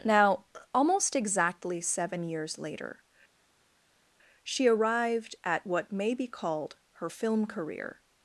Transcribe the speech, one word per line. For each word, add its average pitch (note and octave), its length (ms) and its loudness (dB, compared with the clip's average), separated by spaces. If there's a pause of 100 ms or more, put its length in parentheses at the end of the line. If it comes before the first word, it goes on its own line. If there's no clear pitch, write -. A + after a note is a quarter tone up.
Now, G#3 420 6 (280)
almost F4 420 2
exactly F3+ 640 0
seven F3 420 -4
years D#3+ 340 -6
later, - 460 -10 (1400)
she - 240 0
arrived A#3 760 2
at E3+ 240 -2
what F3 260 -2
may G3+ 200 -2
be B3+ 140 -4
called D#3+ 500 -6 (200)
her E3 120 -6
film A3 400 -2
career. G2 540 -8 (240)